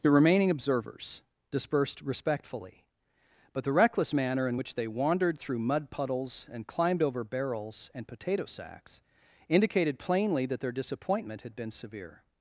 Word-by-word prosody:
The 150 - +6
remaining 170 +7 +8
observers 135 -7 -2 0.3
dispersed 140 +1 0
respectfully; 140 +2 -4 0.7
but 135 - -4
the 135 - 0
reckless 230 -5 +5
manner 130 -2 +1
in 120 0 -1
which 130 - -5
they 120 -2 -2
wandered 155 +8 +1
through 130 -5 -4
mud 140 +5 0
puddles 130 -2 -4
and 115 -2 -10
climbed 175 +1 +1
over 130 -6 +1
barrels 110 -3 -5
and 120 -3 -10
potato 190 +2 -3
sacks, - - -13 0.5
indicated 175 - +4
plainly 180 -7 +1
that 130 -1 -4
their 130 -2 -2
disappointment 135 - -3
had 120 -3 -13
been 115 -2 -7
severe. 105 -7 -11
135 Hz, 150 wpm, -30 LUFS, 120-160 Hz, 0.7 s, remaining